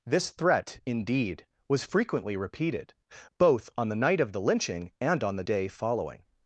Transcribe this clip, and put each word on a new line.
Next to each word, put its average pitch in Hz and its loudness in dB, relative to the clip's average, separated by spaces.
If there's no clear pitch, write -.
This 165 0
threat 160 0
indeed, 117 -2
was 139 2
frequently 113 -2
repeated 98 -4
both 143 4
on 117 -2
the 107 -2
night 160 2
of 113 0
the 101 -4
lynching 101 -2
and 135 0
on 98 -2
the 95 -4
day 95 -2
following. 101 -6